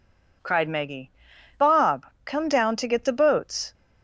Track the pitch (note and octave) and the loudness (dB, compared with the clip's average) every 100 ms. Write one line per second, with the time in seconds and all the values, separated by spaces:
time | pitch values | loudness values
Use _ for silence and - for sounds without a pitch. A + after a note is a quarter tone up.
0 | _ _ _ _ - F3 D#3+ D#3 C#3+ C#3 | _ _ _ _ -2 -2 -2 -4 -8 -12
1 | C3 _ _ - - _ C#4+ D#4+ G#3+ C3+ | -16 _ _ -20 -20 _ 4 4 4 0
2 | - _ - D4 D#4+ C4+ A3 A3+ B3 A#3 | -6 _ -8 -4 0 0 0 -2 -2 -2
3 | - A#3+ D4+ G3+ - - - _ _ _ | -2 2 2 2 -2 -10 -12 _ _ _